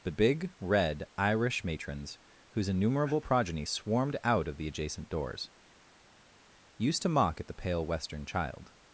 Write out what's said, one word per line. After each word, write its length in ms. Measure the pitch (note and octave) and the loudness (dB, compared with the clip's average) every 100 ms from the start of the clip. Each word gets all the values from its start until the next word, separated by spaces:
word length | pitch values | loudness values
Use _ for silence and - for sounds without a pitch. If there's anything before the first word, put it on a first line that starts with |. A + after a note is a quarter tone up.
The 80 | F#2 | -4
big, 400 | D2+ A2+ D#3 F#3+ - | 2 2 2 -4 -6
red, 460 | F2+ G2+ E2+ D2+ - - | 2 4 4 -2 -6 0
Irish 460 | G2+ A2 A#2+ - | 2 2 0 -2
matrons, 540 | F#2 D#2 - D2 C#2+ - - - - | -4 -4 -6 -8 -10 -14 -20 -20 -6
whose 160 | A2+ F#2+ | -2 0
innumerable 540 | F#2 G#2+ C3+ D3 D3+ | 4 4 2 2 0
progeny 440 | - B2+ F2+ D#2+ | 2 2 2 -4
swarmed 540 | C#2+ - - A2+ C#3 - | -4 -6 0 0 0 0
out 240 | A#2 A2 D#2 | 2 2 2
of 80 | D2 | -4
the 120 | D#2 | -6
adjacent 420 | D2+ D2+ - D2+ | -4 -6 -6 -6
doors, 400 | E2 C2+ - - - - - - - - - - - - - - - | -4 -4 -8 -12 -16 -20 -20 -20 -20 -20 -20 -20 -20 -20 -20 -20 -2
used 260 | A#2+ E3+ | 0 2
to 60 | F#3 | 2
mock 320 | D3+ F#2+ D#2 | 4 2 0
at 60 | - | -10
the 80 | |
pale 320 | - F#2 E2+ D#2+ | -6 0 0 0
Western 400 | E2 - D2+ C#2+ | -2 -4 -8 -4
child. 460 | F#2 D2 - - - - | -2 -4 -6 -16 -20 -20